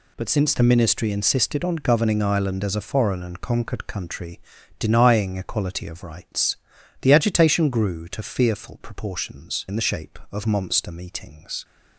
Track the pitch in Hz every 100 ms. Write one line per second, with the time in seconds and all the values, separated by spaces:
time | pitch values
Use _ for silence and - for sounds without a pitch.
0 | _ - 117 147 147 - 120 120 113 -
1 | 110 101 - 131 - 147 175 165 135 113
2 | 110 107 104 101 98 95 101 101 - 139
3 | 110 92 90 90 - 120 117 120 - 101
4 | 87 - 87 90 - - - - 107 113
5 | 123 113 95 92 - 113 92 - 87 80
6 | 85 80 - - - - _ - - -
7 | 131 147 190 - 165 - 151 117 104 82
8 | 82 - - - 120 104 - 82 - 107
9 | 104 87 - 69 82 - - 104 - 90
10 | 80 - - 104 110 104 92 - - 85
11 | 90 - 69 76 - - - _ _